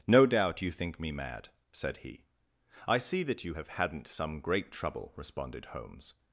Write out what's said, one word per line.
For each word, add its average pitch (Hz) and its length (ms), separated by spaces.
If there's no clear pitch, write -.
"No 127 180
doubt 104 360
you 92 100
think 85 280
me 80 120
mad?" 65 380
said - 260
he. - 280
"I 113 100
see 180 260
that 135 200
you 85 100
have 78 160
hadn't 78 380
some 78 340
great 90 300
trouble," - 460
responded 65 500
Holmes. 55 480